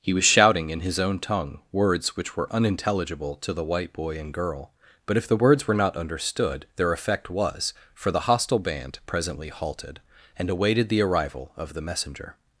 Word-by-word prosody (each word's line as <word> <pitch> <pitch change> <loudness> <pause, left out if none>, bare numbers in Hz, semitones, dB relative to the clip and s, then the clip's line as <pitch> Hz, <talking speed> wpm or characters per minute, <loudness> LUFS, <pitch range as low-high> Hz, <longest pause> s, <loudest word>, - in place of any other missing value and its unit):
He 95 - -1
was 95 0 +4
shouting 90 -7 +8
in 80 - -5
his 90 +1 -2
own 95 0 0
tongue 90 -7 -4
words 95 -3 +1
which - - -6
were - - -3
unintelligible 95 -8 -1
to 85 +7 -5
the 85 -2 -4
white 85 +1 -3
boy 80 0 -6
and 75 -2 -10
girl. 85 -5 -5 0.3
But 105 - -1
if 115 0 +1
the 110 - +3
words 140 +5 +6
were 110 - +3
not 100 -2 +2
understood, 80 -1 -3
their 85 - +1
effect 85 - -2
was, - - -2 0.2
for - - -2
the - - 0
hostile 120 -1 +3
band 70 - -6
presently 75 +3 -4
halted, - - -9 0.4
and 90 +1 -3
awaited 105 +5 +2
the 110 -1 +3
arrival 95 -3 -1
of - - -9
the - - -7
messenger. 70 -1 -6
90 Hz, 190 wpm, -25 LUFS, 80-105 Hz, 0.4 s, shouting